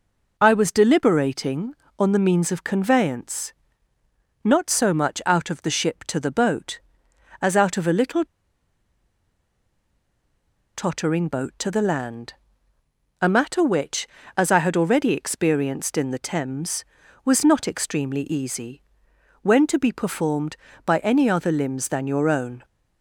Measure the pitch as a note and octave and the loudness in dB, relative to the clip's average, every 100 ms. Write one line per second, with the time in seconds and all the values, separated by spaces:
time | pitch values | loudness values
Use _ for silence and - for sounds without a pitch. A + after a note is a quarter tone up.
0 | _ _ _ _ A3 A3 G#3 - G#3+ D#4+ | _ _ _ _ 4 4 2 4 4 6
1 | A#3+ D#3+ C#3 C3 C#3 C3+ A3+ - _ _ | 4 2 0 -4 -6 -4 -8 -12 _ _
2 | G3 G3+ F#3+ F3 E3+ F3 - G3 F#3+ C4 | 2 4 4 2 0 -4 -4 -4 2 2
3 | F3 B2 - - - _ _ _ _ _ | 2 -4 -10 -12 -12 _ _ _ _ _
4 | _ _ _ _ G#3 D#4 - - A3 D#3 | _ _ _ _ 0 2 2 0 0 2
5 | D3 - - F3 - D#3+ D#3+ - E3 - | 0 -2 0 0 0 -6 -4 -2 -4 -4
6 | - E3 C#3 C3+ A#3+ D3 - - _ _ | -6 -4 -2 0 0 0 -6 -18 _ _
7 | _ _ _ - F#3+ G3 G3 G3 E3+ F3 | _ _ _ -4 0 2 2 0 0 0
8 | B3+ E4+ D#4+ _ _ _ _ _ _ _ | 0 -2 -4 _ _ _ _ _ _ _
9 | _ _ _ _ _ _ _ _ _ _ | _ _ _ _ _ _ _ _ _ _
10 | _ _ _ _ _ _ _ - F#3 - | _ _ _ _ _ _ _ -6 -6 -2
11 | D#3+ E3 E3 C3 C#3 _ G3 G3+ G#3 D3 | -2 -2 -2 -4 -6 _ -4 -2 0 -2
12 | A#2+ A#2 A#2 _ _ _ _ _ _ _ | -6 -12 -16 _ _ _ _ _ _ _
13 | _ _ F#3 G#3 D4 - D#4 E3+ C#3 - | _ _ 2 2 2 0 2 0 -2 -10
14 | - - - - F3+ F#3 E3+ F3 E3 C4 | -10 -18 -6 -2 2 2 2 0 2 2
15 | B3+ E3 - - E3 D3+ C#3 C3+ - D#3+ | 2 -2 -4 -2 0 2 0 -4 -4 -4
16 | C3+ B2+ - F3 C3 C3+ E3+ - - _ | -2 -4 -4 -6 -4 -6 -6 -8 -12 _
17 | _ _ - C4 D4+ D4+ - - - D#3 | _ _ 0 4 4 4 0 -6 -6 -4
18 | C#3 C#3 - D3+ C3 - A#2 C3+ _ _ | -4 -6 -4 -4 -4 -8 -12 -16 _ _
19 | _ _ _ _ F#3+ A#3+ D4+ D4+ B3+ - | _ _ _ _ 2 4 4 2 0 0
20 | G3 - D#3+ D3+ D3+ - - - - E3 | -6 -2 -2 -2 -4 -8 -20 -10 -2 0
21 | G#3+ C4 C4 F3+ F3 D3+ C#3 C3 - C#3 | 2 2 2 2 0 -2 -2 -4 -4 -4
22 | C3+ C#3+ D#3 D3 B2 B2 - _ _ _ | -2 0 2 0 -4 -12 -20 _ _ _